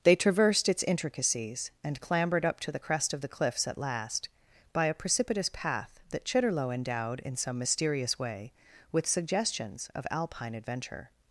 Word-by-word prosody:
They 175 +1 +11
traversed 210 +3 +6
its 190 -1 +3
intricacies 130 -9 0
and 145 -2 -5
clambered 170 +1 +2
up 165 - 0
to 150 - -4
the - - -5
crest 155 -3 +1
of 150 - -5
the 140 - -6
cliffs - - 0
at - - -6
last - - -3 0.4
by 165 -1 +3
a 155 - +1
precipitous 195 +2 +2
path - - -4
that - - -5
Chitterlow 200 - +2
endowed 125 -1 -3
in 135 -2 -7
some 125 -1 -2
mysterious 135 0 +1
way 115 -2 -7 0.4
with 160 0 +1
suggestions 180 - 0
of - - -7
Alpine 150 -8 -4
adventure. 120 +3 -8
150 Hz, 165 wpm, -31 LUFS, 125-175 Hz, 0.4 s, They